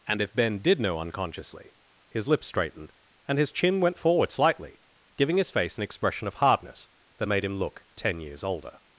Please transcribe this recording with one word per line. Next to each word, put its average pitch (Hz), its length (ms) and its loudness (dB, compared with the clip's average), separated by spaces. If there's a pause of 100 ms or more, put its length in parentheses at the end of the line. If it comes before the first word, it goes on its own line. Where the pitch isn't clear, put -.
And 107 140 -2
if 101 140 -2
Ben 110 240 2
did 160 200 4
know 92 200 0
Unconsciously 85 720 -8 (380)
his 113 180 -4
lips 147 180 2
straightened 80 460 -4 (340)
and 139 140 0
his 147 140 2
chin 185 260 2
went 175 180 2
forward 160 320 4
slightly, - 520 0 (340)
giving 147 220 2
his 190 120 0
face 87 280 0
an 110 60 -2
expression - 440 -2
of 98 80 -4
hardness - 540 2 (300)
that 104 100 -2
made 101 160 2
him 98 160 -4
look - 260 -4 (100)
ten 87 240 -2
years 73 220 -10
older. 82 380 -6 (180)